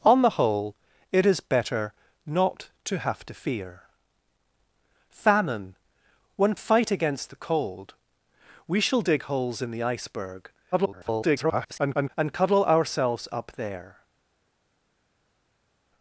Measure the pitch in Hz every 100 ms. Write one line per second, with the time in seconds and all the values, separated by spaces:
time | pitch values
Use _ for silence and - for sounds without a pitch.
0 | 208 262 240 180 120 104 104 - _ _
1 | _ 185 190 175 _ 127 - 117 107 _
2 | _ _ - 160 185 - - _ - 180
3 | 131 104 - 107 - 117 92 87 _ _
4 | _ _ _ _ _ _ _ _ _ _
5 | _ - 214 208 170 110 95 - _ _
6 | _ _ _ - 202 214 - 226 220 170
7 | 156 139 - - - 160 113 92 98 _
8 | _ _ _ _ - - - 196 - 254
9 | 175 147 - 139 127 113 120 113 117 120
10 | - 117 95 92 - _ _ 180 190 101
11 | - 113 160 143 160 123 - - 139 143
12 | 139 - 156 - 180 202 196 160 156 -
13 | 127 117 - 117 - - 107 92 92 -
14 | _ _ _ _ _ _ _ _ _ _
15 | _ _ _ _ _ _ _ _ _ _